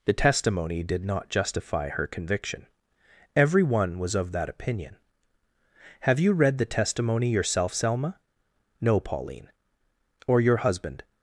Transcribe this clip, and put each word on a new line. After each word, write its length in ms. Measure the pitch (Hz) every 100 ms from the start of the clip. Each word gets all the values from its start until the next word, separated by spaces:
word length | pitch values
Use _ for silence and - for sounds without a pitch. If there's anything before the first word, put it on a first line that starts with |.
"The 80 | -
testimony 680 | 98 143 139 113 92 82 85
did 220 | 85 90
not 240 | 95 95 -
justify 600 | 104 - - - 82 73
her 180 | - 76
conviction. 580 | - 85 101 - - - _ _ _ _ _ _
Every 280 | - 143 190
one 360 | 165 113 92 87
was 160 | 90
of 160 | 98 90
that 180 | 90 78
opinion." 480 | - - 110 76 - _ _ _ _ _ _ _ _ - -
"Have 180 | - 131
you 140 | 190
read 240 | 185 139 135
the 80 |
testimony 640 | - - 107 - 117 113 120
yourself, 460 | 107 - - 90
Selma?" 460 | - 113 120 151 - _ _ _ _ _ _
"No, 200 | 117 104
Pauline." 500 | - 67 65 60 50 _ _ _ _ _ _ _ -
"Or 120 | 123
your 160 | 120 117
husband?" 460 | 104 87 78 67 - _